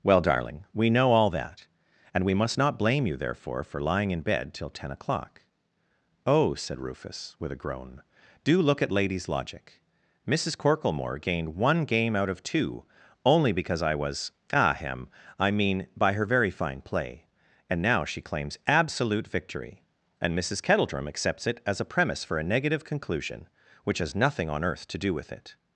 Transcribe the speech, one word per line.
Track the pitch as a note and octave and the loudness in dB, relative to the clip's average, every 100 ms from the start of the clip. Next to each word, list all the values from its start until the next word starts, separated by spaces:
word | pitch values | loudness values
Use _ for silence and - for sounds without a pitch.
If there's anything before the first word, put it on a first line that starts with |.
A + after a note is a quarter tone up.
"Well, | - F#2+ | 6 6
darling, | E2+ B1+ A#1+ D2+ - | 6 2 0 -10 -10
we | - A2+ | 0 4
know | A#2 C3 | 4 6
all | A2+ G#2 | 6 4
that. | E2 B1+ - - _ _ _ _ | 0 -6 -12 -20 _ _ _ _
And | F#2 | 0
we | F#2 | 2
must | F#2+ A#2 - | 2 2 2
not | C#3+ - | 0 2
blame | G#2 C#3+ | 0 2
you | A2+ | 0
therefore | C2+ C2 B1 - B1 | -2 -4 -6 -6 -6
for | - D2 | -6 -4
lying | D2 F#2 G2+ | 0 0 0
in | E2+ | -2
bed | D2+ D2 C2+ | -2 -2 -4
till | - D2 | -10 -10
ten | - C#2 | -8 -10
o'clock." | C#2 - B2 - - _ _ _ _ _ _ _ _ | -8 -4 -4 -6 -20 _ _ _ _ _ _ _ _
"Oh," | - D3+ A2+ | 2 4 2
said | C#2+ - C2 | 0 -6 -6
Rufus, | C2 B1+ - - - _ | -8 -8 -12 -12 -14 _
with | D2+ | -8
a | C2 | -6
groan, | D2 C2 B1+ C2 _ _ - _ | -6 -6 -10 -18 _ _ -20 _
"do | - F3+ | 2 4
look | D3 C#3+ | 4 2
at | C#3 | 2
ladies' | G2 G2 F#2 - | 2 2 -2 -2
logic! | C#2 B1+ E2 - _ _ _ _ _ | -4 -4 -14 -20 _ _ _ _ _
Missus | - D3+ E3 | -2 -2 -2
Corklemore | - C#3+ D3+ A2 D2+ B1 C#2 | 0 2 2 0 -2 -4 -4
gained | - E2+ D#2+ | -2 -2 -2
one | E2 B2 E3 | 0 2 2
game | D3 A2+ A2+ | 2 0 2
out | G#2 G2 | 0 -2
of | F2+ | -4
two, | - E3 F2+ A#1 _ _ - _ | -2 -2 -2 -4 _ _ -20 _
only | B2 E3 C#3 | 4 4 4
because | F2+ E2 E2+ | 0 0 0
I | D#2+ | 0
was, | D2+ C#2+ C#2+ - _ _ | 0 -2 -4 -10 _ _
ah, | C#3+ G2 | 2 2
hem, | D2 C#2+ B1+ B1+ - - - | 0 -6 -8 -10 -18 -20 0
I | G2 | 2
mean | G#2 G2+ F#2+ F#2 | 4 2 2 -4
by | - G2+ | 0 2
her | G2+ | 2
very | G#2 B2 G#2 | 0 2 2
fine | - D#2+ C#2 | -2 -6 -6
play, | - F#2 C2 C2 _ _ _ _ _ | -4 -4 -4 -10 _ _ _ _ _
and | F2 | 0
now | G2+ A2+ | 2 2
she | D2 - | 0 -6
claims | - D#2+ D2 - | -6 -6 -6 -4
absolute | - D3+ D#3+ - A#2 G#2 B2+ | 0 2 0 -2 0 -2 -2
victory; | F2+ - C#2+ A#1+ - _ _ _ _ | -6 -6 -12 -12 -16 _ _ _ _
and | F2 | -2
Missus | E2+ - G2 | -2 -4 -6
Kettledrum | - G#3 A#2+ C#2+ C#2+ | 2 2 2 -4 -6
accepts | - F#2 - | -4 -4 -2
it | A#2 A#2+ | -6 -4
as | - G2 | -4 -4
a | |
premise | A2 - D#3 C#2 | -2 0 0 -2
for | - E2 | -4 -2
a | |
negative | D#2+ A#2+ D3 D#3 | 0 0 0 -4
conclusion, | - D3 - E2 - A#1+ - _ _ - | -4 -8 -4 -4 -4 -12 -16 _ _ -8
which | - - | -4 -2
has | D#2+ | -2
nothing | E2 C3+ - D#2+ | 2 0 0 -4
on | D2 | -2
earth | F2 C#2+ - | -2 -4 -8
to | E2+ | -4
do | G2 | -2
with | D#2 - | -4 -8
it." | - - - _ | -16 -16 -20 _